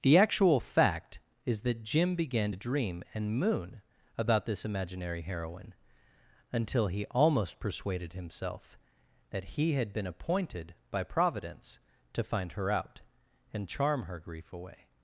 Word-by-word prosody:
The 140 +5 +10
actual 190 - +7
fact - - +2 0.3
is 115 -5 +1
that 120 -1 -1
Jim 165 +11 +3
began 120 -11 +1
to 100 - -3
dream 105 -3 -2
and 110 +2 -1
moon 185 - 0 0.4
about 110 -2 +3
this 110 -4 -1
imaginary 90 -4 -3
heroine 85 -1 -7 0.8
until 115 -1 +2
he 100 +3 -2
almost 130 - +4
persuaded 90 -4 -3
himself 90 -2 -8 0.5
that 95 -1 -4
he 155 +9 +1
had 120 -7 0
been 105 -3 -2
appointed 90 - -3 0.2
by - - 0
Providence - - -1 0.3
to - - -1
find 90 -3 -2
her 100 -1 -2
out 105 - -1 0.5
and 100 -4 -5
charm 145 -2 +1
her 85 0 -8
grief 80 +1 -12
away. 90 0 -12
105 Hz, 145 wpm, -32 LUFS, 90-135 Hz, 0.8 s, The